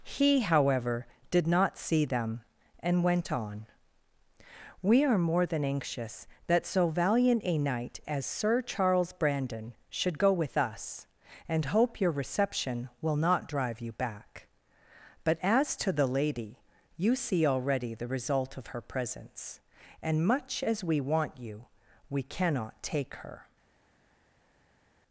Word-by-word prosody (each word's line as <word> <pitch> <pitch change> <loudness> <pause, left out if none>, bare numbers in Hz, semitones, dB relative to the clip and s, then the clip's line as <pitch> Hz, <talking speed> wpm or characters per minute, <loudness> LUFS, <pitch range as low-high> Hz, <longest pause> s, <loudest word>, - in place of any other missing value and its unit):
He, 280 -1 +4
however, 135 - +2 0.2
did 175 -2 +3
not 180 +3 +3
see 155 -2 +2
them, 120 -4 -2 0.4
and 175 +1 +2
went 175 -1 +1
on: 105 -2 -4 1.2
"We 235 +9 +6
are 250 -8 +4
more 175 +1 +3
than 160 -3 -2
anxious 135 -5 -4 0.2
that 175 0 +3
so 180 -3 +2
valiant 220 +8 +3
a 175 -4 +1
knight 125 -5 -3
as 140 -4 -2
Sir 230 +4 +1
Charles 185 -6 +1
Brandon 130 -8 -2 0.2
should 180 -5 -1
go 195 +2 +6
with 165 -7 -2
us, 125 -7 -2 0.4
and 160 -2 +1
hope 230 - +2
your 180 -3 +3
reception 135 -4 -2
will 155 -2 0
not 175 +3 +2
drive 125 -6 -3
you 115 -1 -6
back, 115 -2 -8 0.8
but 160 0 +3
as 240 +10 +3
to 190 - 0
the 145 -3 +2
lady 130 -4 -2 0.3
you 215 +8 +3
see 185 -11 +1
already 130 -3 0
the 120 +2 -7
result 130 +1 -2
of 130 - -11
her 120 - -7
presence, 125 +2 -7 0.4
and 160 +1 +1
much 260 +3 0
as 225 -2 0
we 160 -5 +1
want 155 +1 -1
you, 115 -1 -11 0.4
we 140 -1 -2
cannot 140 -5 -2
take 145 -5 -4
her. - - -14
150 Hz, 140 wpm, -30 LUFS, 125-180 Hz, 1.2 s, We